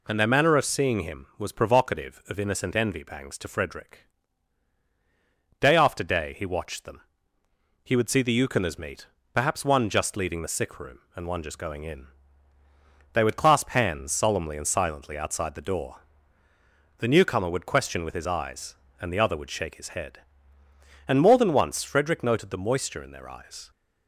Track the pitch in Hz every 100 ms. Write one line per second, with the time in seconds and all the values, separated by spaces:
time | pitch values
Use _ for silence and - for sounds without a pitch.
0 | - 107 110 131 160 147 - - 139 110
1 | 82 71 67 - 101 - 110 123 - 78
2 | 67 - - 98 101 95 92 110 113 85
3 | 71 76 69 - - - 92 - - -
4 | _ _ _ _ _ _ _ _ _ _
5 | _ _ _ _ _ _ 139 165 143 -
6 | 87 87 76 - 95 87 - - - -
7 | _ _ _ _ _ _ _ _ - 120
8 | 113 139 120 117 131 117 87 78 76 67
9 | - _ _ 120 135 - 139 135 107 101
10 | - 101 90 85 78 - - - 64 -
11 | _ - 85 87 78 - 82 73 78 73
12 | 65 _ _ _ _ _ _ _ _ _
13 | _ 117 110 - 156 147 - 127 104 73
14 | 67 - 110 98 80 76 76 - 87 73
15 | 71 73 78 - 80 78 76 90 65 -
16 | _ _ _ _ _ _ _ _ _ _
17 | 117 156 185 113 90 85 - 139 - 92
18 | 82 87 85 87 69 62 - _ _ _
19 | 90 90 110 82 71 - 78 - - -
20 | 71 - _ _ _ _ _ _ _ -
21 | - 135 180 247 220 135 80 - - 139
22 | 147 165 123 110 101 92 101 131 - -
23 | 67 69 64 64 - - - _ _ _